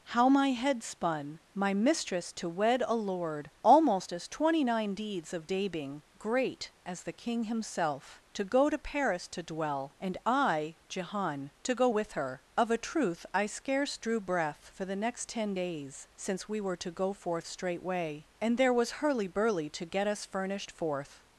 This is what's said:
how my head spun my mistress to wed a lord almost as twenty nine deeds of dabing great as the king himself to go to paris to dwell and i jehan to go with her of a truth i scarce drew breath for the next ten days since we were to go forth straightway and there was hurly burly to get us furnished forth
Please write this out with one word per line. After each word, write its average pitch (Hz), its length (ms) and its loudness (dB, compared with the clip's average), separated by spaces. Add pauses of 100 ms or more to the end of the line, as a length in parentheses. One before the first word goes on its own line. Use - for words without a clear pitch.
how 240 260 6
my 277 220 8
head 247 300 0
spun 156 600 -4 (120)
my 196 220 0
mistress 208 580 0
to - 160 -4
wed 220 380 2
a 220 80 2
lord 175 560 -4 (120)
almost 240 480 8
as 175 160 -8
twenty 311 400 2
nine 220 280 0
deeds 202 360 -6
of 160 160 -6
dabing 165 580 -4 (140)
great 220 540 -2 (140)
as 180 180 -8
the 170 80 -6
king 233 320 -4
himself 202 800 -2 (100)
to 202 140 -4
go 262 240 4
to 294 80 0
paris 254 500 -2
to 175 160 -8
dwell 147 560 -4
and 185 260 -4
i 185 520 2 (100)
jehan 170 640 -4 (120)
to 254 120 0
go 254 140 4
with 214 240 0
her 135 320 -4 (120)
of 220 140 4
a 226 80 2
truth 226 560 -2
i 202 140 2
scarce 277 500 -2
drew 226 220 -2
breath 175 520 -2
for 190 140 -8
the 190 100 -4
next 220 340 -4
ten 208 260 -2
days 170 640 -6
since - 320 -4
we 214 100 -4
were 190 180 -2
to - 140 -8
go 190 220 -2
forth 170 340 -4
straightway 175 800 -4 (140)
and 226 160 2
there 254 160 4
was 240 260 0
hurly 254 300 0
burly 196 400 0
to - 160 -10
get 196 240 0
us 208 160 -4
furnished 196 480 -4
forth 143 500 -4 (160)